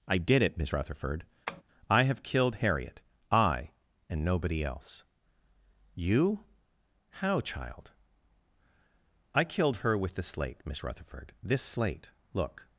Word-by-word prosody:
"I 95 - +3
did 130 +11 +5
it, - - +3
Miss 80 -4 -2
Rutherford. 75 +5 -4 0.7
I 115 +5 +8
have 135 -3 0
killed 125 -4 +2
Harriet. 95 - -1 0.3
I, 90 - +4 0.4
and 75 - -3
nobody 85 -3 0
else." 70 -4 -8 0.9
"You? 155 - +2 0.8
How, 195 -1 +2
child?" 65 -3 -9 1.4
"I 150 +2 +6
killed 155 - +1
her 110 0 +2
with 95 -2 -3
the 95 - -3
slate, 75 - -2
Miss - - -7
Rutherford; - - -11
this - - +2
slate, - - +1 0.2
look." - - -4
100 Hz, 125 wpm, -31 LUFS, 80-130 Hz, 1.4 s, I